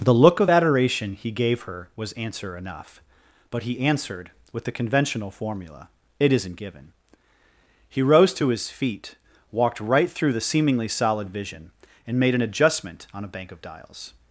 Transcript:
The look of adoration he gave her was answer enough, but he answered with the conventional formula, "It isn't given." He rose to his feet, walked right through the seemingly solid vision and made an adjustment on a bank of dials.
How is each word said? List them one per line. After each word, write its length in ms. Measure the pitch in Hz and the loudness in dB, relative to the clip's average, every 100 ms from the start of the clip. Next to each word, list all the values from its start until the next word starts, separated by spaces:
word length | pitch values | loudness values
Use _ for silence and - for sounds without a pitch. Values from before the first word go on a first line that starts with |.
The 120 | - | 4
look 240 | 120 156 175 | 8 8 6
of 100 | 190 | 4
adoration 680 | 170 165 135 127 - 104 | 4 4 2 0 -2 -6
he 200 | 98 117 | -6 -8
gave 300 | 107 117 120 | -2 -2 -2
her 260 | - 90 90 - | -6 -14 -16 -12
was 160 | 107 | -12
answer 440 | 117 113 - 98 87 | -10 -10 -10 -12 -12
enough, 460 | 92 78 - - _ _ _ _ _ | -12 -14 -18 -20 _ _ _ _ _
but 120 | 120 | -8
he 180 | 110 120 | -6 -2
answered 500 | 139 147 - 90 90 _ - | 0 0 -4 -12 -14 _ -12
with 100 | 117 | -8
the 80 | - | -8
conventional 580 | - 113 135 139 120 101 | -6 0 0 0 -4 -8
formula, 600 | - 107 104 85 69 85 _ _ _ | -8 -8 -8 -12 -18 -20 _ _ _
"It 100 | 143 | 2
isn't 240 | 131 95 | 2 -2
given." 380 | 87 101 76 71 _ _ _ _ _ _ _ _ _ _ | -10 -14 -14 -20 _ _ _ _ _ _ _ _ _ _
He 120 | 135 | -2
rose 320 | 131 156 185 | 6 8 6
to 120 | - 143 | 4 0
his 240 | 113 - | 0 -4
feet, 460 | - 131 98 - - _ _ _ | -6 -6 -6 -14 -20 _ _ _
walked 300 | 110 120 - | 0 0 0
right 280 | 107 135 175 | 2 2 2
through 260 | - 151 | 0 0
the 60 | 113 | 0
seemingly 460 | - 156 151 127 113 | 0 0 2 0 -2
solid 440 | - 113 107 98 | -2 0 0 -4
vision 420 | 101 98 80 82 _ _ _ - | -8 -10 -12 -20 _ _ _ -4
and 100 | 123 | 0
made 160 | 127 | 2
an 80 | 123 | 2
adjustment 680 | 113 101 156 160 92 85 - | -2 2 2 2 -10 -16 -16
on 120 | 101 | -14
a 20 | 101 | -12
bank 260 | 92 92 | -12 -14
of 120 | 85 | -16
dials. 500 | 87 80 - - - _ _ | -16 -16 -18 -18 -20 _ _